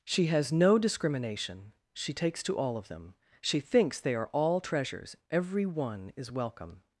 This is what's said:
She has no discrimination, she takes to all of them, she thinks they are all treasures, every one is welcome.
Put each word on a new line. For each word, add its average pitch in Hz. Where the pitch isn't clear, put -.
She -
has 147
no 180
discrimination, 113
she -
takes 170
to -
all 123
of 107
them, 82
she -
thinks 180
they 127
are 113
all 160
treasures, -
every 185
one 117
is 120
welcome. 104